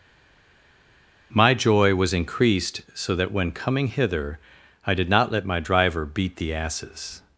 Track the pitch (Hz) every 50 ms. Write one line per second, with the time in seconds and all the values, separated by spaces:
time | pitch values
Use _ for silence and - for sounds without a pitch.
0 | _ _ _ _ _ _ _ _ _ _ _ _ _ _ _ _ _ _ _ _
1 | _ _ _ _ _ _ - 110 110 123 131 104 - 117 107 104 101 98 98 92
2 | 95 87 95 87 85 - - - 123 117 101 90 87 - - - - _ _ -
3 | - - 95 85 92 - 98 98 90 85 - - - 127 131 135 139 120 - 143
4 | 131 101 90 78 71 71 78 - - - - - _ _ _ _ _ 104 95 90
5 | 92 85 101 110 123 - 110 107 95 95 90 85 78 - 95 92 92 90 82 82
6 | 78 71 76 - 95 90 - - 90 80 78 78 80 80 - - - - - -
7 | - - - - _ _ _